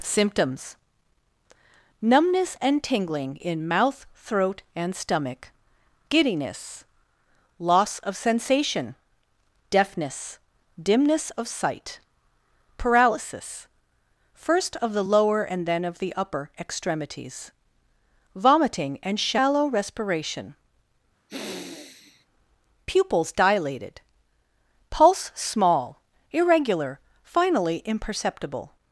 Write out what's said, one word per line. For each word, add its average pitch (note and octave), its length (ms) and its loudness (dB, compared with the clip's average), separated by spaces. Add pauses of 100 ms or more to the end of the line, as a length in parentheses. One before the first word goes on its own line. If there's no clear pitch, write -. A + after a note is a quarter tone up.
Symptoms. F#3+ 720 -2 (1200)
Numbness F4 580 4
and C#4+ 220 2
tingling D#3 540 -4
in D#3+ 320 -4
mouth, G#3 480 0
throat, G3 480 -2 (120)
and F3 200 -4
stomach, C#3+ 560 -4 (580)
giddiness, G3 760 -2 (760)
loss F3 400 2
of G3 180 -8
sensation, A3+ 760 -2 (760)
deafness, F#3+ 720 -2 (420)
dimness C#4+ 500 2
of A#3 160 -8
sight, - 540 -6 (760)
paralysis, - 920 0 (680)
first - 440 -2
of A3+ 160 -4
the G#3 100 0
lower G#3+ 420 2
and F3+ 220 -4
then E3+ 180 0
of F3 160 -6
the F#3 140 -6
upper D#3 440 -6
extremities, D3 960 -8 (840)
vomiting, G#3 680 2
and G3+ 160 -2
shallow C#4+ 480 2
respiration. F3+ 880 -4 (2250)
Pupils A3 440 0
dilated. D#3+ 720 0 (880)
Pulse - 460 4
small, E3 680 0 (300)
irregular, C4 680 2 (240)
finally B3 640 0
imperceptible. G3 880 -6 (200)